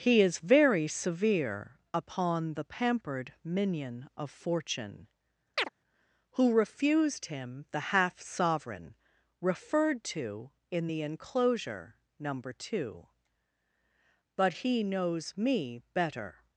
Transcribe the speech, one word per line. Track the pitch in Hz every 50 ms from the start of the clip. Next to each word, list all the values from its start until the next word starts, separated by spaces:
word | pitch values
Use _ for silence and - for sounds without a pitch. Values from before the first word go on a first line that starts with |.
He | - 247 240 220
is | 196 185 165 -
very | 156 175 247 294 302 277 220 165 156
severe | 156 - - - 180 170 170 202 220 208 170 143 113 101 101 107 - _ _ _ _ -
upon | 170 - - - - 185 170 170 165 160 160 151
'the | 160
pampered | 151 _ - - 247 240 240 233 - 151 135 131 123 - - _ _
minion | 165 175 196 202 196 175 151 139 127 120 120 131 - _
of | - 147 139
fortune,' | - - - 175 170 165 - - - 139 110 104 104 - - _ _ _ _ _ _ _ _ _ _ - 466 - _ _ _ _ _ _ _ _ _ _ _ _
who | _ - 254 247
refused | 226 226 208 - - - 277 294 302 320 311 294 - - -
him | - 156 135 127 123 127 139 151 _
the | - 190 - - -
half | 196 180 180 _ -
sovereign | - - - - 185 170 160 151 - 123 104 87 85 - - _ _ _ _ _ _ _ _ _
referred | 170 180 180 - - - - 302 311 311 294 233 - - - 165
to | 127 107 101 107 120 135 _ _ _ _
in | 180 170 165
the | 165 160 156
enclosure | 151 147 156 - - - - 254 247 247 247 214 - 131 107 92 82 110 - _ _ _ _ _
number | 147 147 139 131 117 131 120
two, | _ - - 233 196 143 110 90 87 82 _ _ _ _ _ _ _ _ _ _ _ _ _ _ _ _ _ _ _ _ _ _ _ _ _ _
but | - 190 185 - - -
he | 254 247 233
knows | 214 196 190 190 180 175 170 165 151 - -
me | 196 214 269 277 208 143 123 120 120 _ _ _
better. | 180 175 156 - 127 104 87 - _ _ _ _